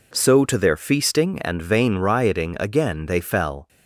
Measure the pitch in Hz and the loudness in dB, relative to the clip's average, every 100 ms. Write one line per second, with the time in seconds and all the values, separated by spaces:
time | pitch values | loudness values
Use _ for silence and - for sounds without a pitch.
0 | _ - - 135 139 113 92 78 - 143 | _ -2 4 4 4 2 2 0 0 0
1 | - - 170 190 - 87 85 107 123 95 | 0 0 -2 -4 -6 -6 0 2 2 2
2 | 95 117 117 82 82 85 104 131 143 78 | 0 2 0 0 -4 -4 -2 -2 -2 -4
3 | 78 87 - 104 80 69 - _ | -2 -2 0 -2 -2 -6 -16 _